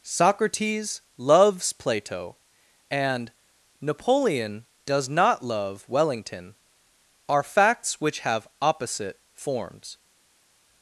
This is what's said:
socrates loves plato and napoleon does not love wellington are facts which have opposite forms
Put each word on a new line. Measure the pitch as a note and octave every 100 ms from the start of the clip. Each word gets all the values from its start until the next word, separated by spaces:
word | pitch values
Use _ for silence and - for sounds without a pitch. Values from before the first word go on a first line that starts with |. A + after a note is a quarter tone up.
socrates | - - F3 G3+ G#3+ - G#3+ G#3+ G#3+ - _ -
loves | B2+ E3 G#3 F3+ -
plato | - C3+ G#2+ - F#2 F2 - _ _ _ _ _
and | C#3 C3+ B2+ A#2 _ _ _ _ _
napoleon | C#3+ D3 - C4+ B3+ C3+ G#2+ G#2 - _
does | - C#3 C3
not | D3+ G#3 A#3
love | B2 A2 G2 G2 -
wellington | B2 D#3 A#2+ G2 F#2 F2+ - _ _ _ _ _ _ -
are | C#3+
facts | C#3 - G3+ A#3 - -
which | D3+ -
have | C3 A2+ - _
opposite | D3 - A#2 - G2 - _
forms | - - B2+ F2+ G#2 - - _ _ _ _ _ _ _ _